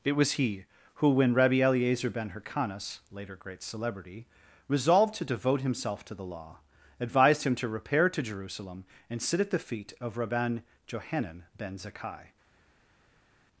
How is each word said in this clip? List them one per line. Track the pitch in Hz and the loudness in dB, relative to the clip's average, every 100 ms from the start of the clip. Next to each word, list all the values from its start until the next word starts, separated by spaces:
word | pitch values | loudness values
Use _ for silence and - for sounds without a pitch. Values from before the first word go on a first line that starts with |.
It | 143 | 0
was | 143 143 | 2 2
he | - 127 95 - _ _ | 2 0 -2 -12 _ _
who, | - 147 | 2 4
when | 131 127 | 6 6
Rabbi | 120 131 131 | 6 6 6
Eliezer | 131 131 123 123 123 | 4 4 2 0 -2
ben | 113 107 | -4 -8
Hyrcanus, | 92 - 147 117 101 - - _ | -10 -8 -4 -4 -6 -10 -14 _
later | 101 101 | -14 -12
great | 92 95 92 | -12 -14 -12
celebrity, | - 110 117 98 90 98 - _ - _ - | -10 -6 -6 -6 -12 -16 -16 _ -20 _ -2
resolved | 139 123 180 214 | 2 6 6 6
to | - | 0
devote | 131 127 - 139 | -4 0 0 0
himself | 135 120 113 101 | 0 -2 -4 -6
to | - | -10
the | 98 | -10
law, | 92 85 80 - _ _ - _ | -10 -10 -12 -18 _ _ -20 _
advised | 120 131 135 151 | 0 6 6 6
him | 139 | 0
to | 120 117 | -2 -2
repair | 110 - 143 180 | -6 0 2 2
to | 160 | 0
Jerusalem | 113 98 95 - 95 90 98 - _ | -6 -8 -10 -12 -12 -12 -16 -20 _
and | 120 | -8
sit | - 175 | -2 -2
at | 202 | 0
the | 165 | -2
feet | - 110 101 - | -4 -10 -10 -10
of | 120 | -8
Rabban | 110 110 120 120 117 - _ - | -4 -2 0 0 -2 -6 _ -10
Johanan | 113 - 156 95 82 87 - | -10 -4 -4 -4 -10 -18 -12
ben | 101 95 | -10 -8
Zakkai. | 104 - 107 80 71 _ _ _ _ _ _ _ _ _ _ _ _ _ | -12 -10 -12 -12 -18 _ _ _ _ _ _ _ _ _ _ _ _ _